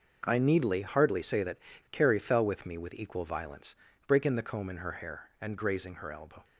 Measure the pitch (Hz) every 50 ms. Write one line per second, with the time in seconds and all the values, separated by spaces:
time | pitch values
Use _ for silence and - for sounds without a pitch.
0 | _ _ _ _ - - 120 123 127 139 160 170 135 107 92 95 101 - - 135
1 | 151 135 101 92 - - - 107 95 90 87 _ - - - - _ _ - -
2 | 156 135 110 101 - - 127 117 113 104 95 - - 90 85 85 82 85 - -
3 | 110 - - 92 87 80 82 80 82 73 71 - - - - _ _ _ _ _
4 | _ - 143 139 - 147 127 117 107 - - 107 101 92 92 85 90 87 - -
5 | - 82 73 - - _ _ _ 101 107 104 95 107 104 98 95 92 92 90 -
6 | 95 78 76 76 78 80 - - - _ _